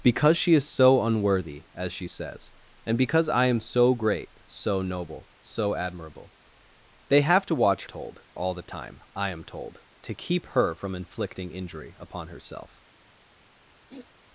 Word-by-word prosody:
Because 150 +6 +5
she 170 0 +5
is 145 -2 +3
so 130 -2 +6
unworthy, 95 -9 0
as 90 0 -5
she 90 -1 -7
says, 85 - -9 0.3
and 115 +1 0
because 160 +6 +3
I 125 -4 +3
am 120 -2 +2
so 125 +3 +3
great, 110 -3 -1 0.2
so 95 -2 -2
noble, 90 -4 -7
so 105 -2 -2
admirable, 90 -4 -8 0.8
they 145 +1 +7
have 175 +6 +4
to - - +1
watch - - +3
told - - -12
all 90 +2 -2
the 90 -1 -11
time, - - -12
I 100 0 -2
am 80 -3 -9
told, - - -12 0.2
to - - -8
keep 175 0 -3
her 80 - +1
from 95 +2 -7
inflicting 90 0 -7
injury 90 -2 -11
upon - - -10
herself. - - -13
100 Hz, 155 wpm, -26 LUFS, 90-130 Hz, 0.8 s, they